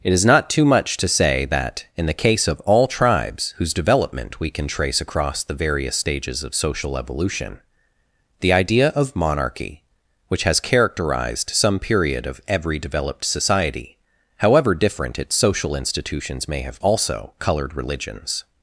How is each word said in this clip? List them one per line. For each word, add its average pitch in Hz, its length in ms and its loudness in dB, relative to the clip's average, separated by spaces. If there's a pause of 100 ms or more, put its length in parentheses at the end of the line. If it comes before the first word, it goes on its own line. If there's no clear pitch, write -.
It 95 100 2
is 92 120 4
not 139 240 6
too 151 160 2
much 135 320 2
to 92 100 -2
say 69 380 2
that, 69 400 -4 (100)
in 85 120 -2
the 78 60 0
case - 340 2
of 78 140 -2
all 117 260 4
tribes 92 680 0
whose 82 160 -2
development 80 640 0
we 80 100 -2
can 73 180 -4
trace 71 320 -2
across - 440 -4
the - 100 -6
various 71 420 -2
stages 69 480 -4
of 71 120 -8
social 71 420 -2
evolution, 64 640 -4 (800)
the 117 120 2
idea 110 440 4
of 143 200 0
monarchy, 71 680 -2 (440)
which - 140 -2
has - 180 2
characterized 71 920 0
some 101 260 2
period 73 480 0
of 69 220 -8
every 80 320 -2
developed 73 460 -4
society, 80 760 -2 (380)
however 120 360 6
different 80 460 0
its - 160 -4
social 87 400 2
institutions 71 720 -6
may 71 140 -4
have 64 200 -10
also 95 600 0
colored 76 380 -2
religions. 64 680 -6 (180)